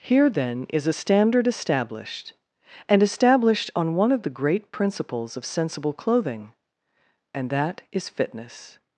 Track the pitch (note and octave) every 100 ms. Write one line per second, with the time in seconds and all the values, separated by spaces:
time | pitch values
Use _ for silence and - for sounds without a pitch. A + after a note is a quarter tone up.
0 | - B3+ C#4+ E3+ B2 A#2+ B2+ D#3 D3 D#3
1 | - G3+ G#3+ B3 A#3+ A#3 - C#3 A2+ A2
2 | G#2 - - _ _ _ _ - - G3+
3 | G3+ - B3 C4 A3+ G#3+ - - E3 E3
4 | A3 C4 D#3 C3 C#3+ G3 _ - G3+ -
5 | - A#2+ A#2 B2+ - - D#3+ - D3 C#3+
6 | - A#3+ E3+ A2 G#2+ _ _ _ _ _
7 | _ _ _ C#3 B2+ C#3 D3+ - _ F#3+
8 | - - - A2 A#2 - - _ _